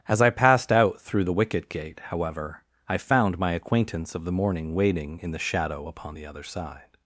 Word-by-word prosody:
As 110 +2 +2
I 120 - +9
passed 130 0 +5
out 115 +1 +5
through 100 -2 -1
the 90 0 -1
wicket 110 +4 -1
gate, 80 +1 -9
however, 80 -2 -6 0.3
I - - 0
found 110 -10 +2
my 90 -2 -1
acquaintance 85 -2 -2
of 85 - -7
the 90 - -4
morning 90 -4 -2
waiting 85 -5 -1
in 85 - -7
the 80 - -7
shadow 75 -3 -3
upon 75 - -13
the 75 0 -14
other 75 0 -14
side. - - -11
85 Hz, 205 wpm, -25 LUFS, 80-105 Hz, 0.3 s, I